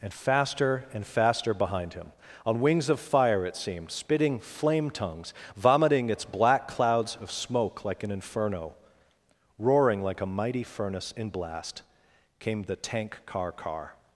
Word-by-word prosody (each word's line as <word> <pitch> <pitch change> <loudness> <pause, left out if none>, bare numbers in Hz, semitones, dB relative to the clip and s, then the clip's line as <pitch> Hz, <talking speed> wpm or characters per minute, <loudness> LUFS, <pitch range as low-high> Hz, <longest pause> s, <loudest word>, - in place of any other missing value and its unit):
And 100 -4 -9
faster 135 0 +2
and 105 -3 -7
faster 115 0 +2
behind 90 -3 -2
him, - - -14 0.3
on 115 +1 +1
wings 155 +3 +3
of 155 - +3
fire 130 -11 +3
it 90 - -6
seemed, 85 -2 -7
spitting 150 - +1
flame 155 +5 0
tongues, 85 - -7 0.2
vomiting 130 +3 +5
its 105 - -2
black - - +4
clouds 115 -1 +1
of 105 - -12
smoke 115 -4 -2
like 95 0 -5
an 105 - -4
inferno, 100 -4 -4 0.9
roaring 125 -3 +5
like 95 -1 -3
a 100 - -2
mighty 110 +6 -2
furnace 95 -4 -6
in 110 -2 -6
blast, 85 -4 -8 0.6
came 110 -2 -3
the - - -5
tank 110 -2 -6
car 90 -1 -4
car. - - -9
110 Hz, 155 wpm, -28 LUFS, 95-130 Hz, 0.9 s, vomiting